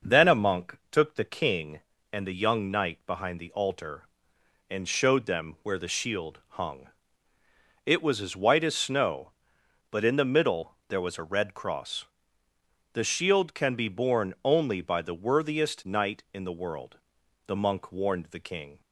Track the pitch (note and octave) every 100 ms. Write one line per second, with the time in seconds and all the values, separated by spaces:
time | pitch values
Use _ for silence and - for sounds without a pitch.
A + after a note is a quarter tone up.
0 | - C3 F3 C3 G2+ F2+ F2+ - _ D#3
1 | D3+ - G#2+ - D3 F2+ D2+ D2+ _ _
2 | _ G#2 F#2+ F2+ G#2+ A2+ G2 G#2 F#2 D#2+
3 | - F2 F#2+ F2 E2 G2+ G2 F2 D#2+ C#2
4 | _ _ _ _ _ _ _ G2 F2+ -
5 | C3 C3+ G#2+ F2 D#2+ D#2 G#2 F#2 E2+ -
6 | A#2+ G2+ D#2+ - _ - E2+ C2+ C2 _
7 | _ _ _ _ _ _ _ _ - E3
8 | D#3+ A2 F#2+ F#2+ G#2 D3+ D#3+ - - C#3
9 | G#2+ C2+ C2+ _ _ _ _ _ _ G#2+
10 | A2+ C#3 C3 C#3+ D3 E2+ D#2+ _ _ G2
11 | F2+ F2+ D#2 G2 G#2 - G2 D2+ - -
12 | - _ _ _ _ _ _ _ _ A#2
13 | A2 - F3+ G3 F3 - C#3 A#2+ A2 F#2
14 | B2+ A#2+ F#2+ - C3 D#3+ C#3+ F#2+ F2 F2
15 | E2+ E2+ G#2+ D3 D#3 D3+ D3+ - F#2+ G#2
16 | G2+ A2 _ G2+ F#2 E2+ F2+ D2+ B1 -
17 | _ _ _ _ - G2 G2+ G2 - F2+
18 | G2 F#2 D#2 E2+ - F2 C#2+ D2 _